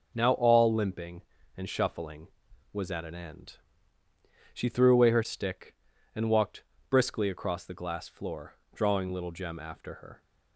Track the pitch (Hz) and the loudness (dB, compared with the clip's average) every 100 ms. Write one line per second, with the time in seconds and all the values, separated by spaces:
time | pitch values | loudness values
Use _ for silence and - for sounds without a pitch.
0 | _ 117 120 - 120 117 117 110 101 90 | _ 0 0 2 4 6 6 2 -2 -4
1 | 85 87 _ _ - - 95 - 98 - | -10 -12 _ _ -18 -10 -8 -2 -2 -2
2 | 80 76 85 _ _ - _ 104 92 85 | -10 -10 -16 _ _ -20 _ -8 -6 -6
3 | 82 87 85 80 - - _ _ _ _ | -8 -10 -12 -14 -20 -20 _ _ _ _
4 | _ _ _ _ - - 120 - 127 123 | _ _ _ _ -20 -6 -4 4 6 8
5 | 120 117 113 - 95 - - _ _ _ | 6 4 -2 -6 -6 -6 -18 _ _ _
6 | _ 110 113 110 104 - _ _ _ 131 | _ -4 2 2 2 -6 _ _ _ 2
7 | - - 101 90 101 87 - 90 87 85 | 2 -2 -2 -2 -4 -6 -8 -10 -6 -8
8 | - _ 95 78 78 _ _ - 104 101 | -10 _ -8 -8 -12 _ _ -2 0 0
9 | 92 90 87 85 87 80 78 78 - - | -2 -4 -8 -8 -8 -8 -12 -12 -12 -14
10 | - - _ _ _ | -16 -20 _ _ _